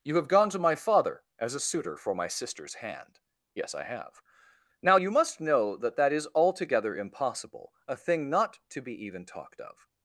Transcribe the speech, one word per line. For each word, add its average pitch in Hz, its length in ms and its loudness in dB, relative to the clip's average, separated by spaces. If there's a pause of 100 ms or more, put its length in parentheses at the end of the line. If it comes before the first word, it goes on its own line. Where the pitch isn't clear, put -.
"You 151 120 -2
have 160 120 4
gone 196 240 6
to 196 80 -4
my 165 160 4
father 175 500 2 (140)
as 120 160 -4
a 143 60 -6
suitor 85 360 -4
for 101 180 -4
my 87 140 -2
sister's - 480 -8
hand." 78 440 -12 (340)
"Yes, - 200 -8
I 73 100 -6
have." 107 380 -12 (600)
"Now 185 140 6
you 190 160 4
must 311 300 0
know 127 360 2
that 113 200 -4
that 143 160 4
is 151 240 -2
altogether 135 600 2
impossible, - 800 -6 (140)
a 131 80 -4
thing 160 340 -2
not 202 300 0 (100)
to 139 120 -10
be 120 120 -10 (100)
even 92 220 -10
talked - 360 -16
of." - 280 -18 (160)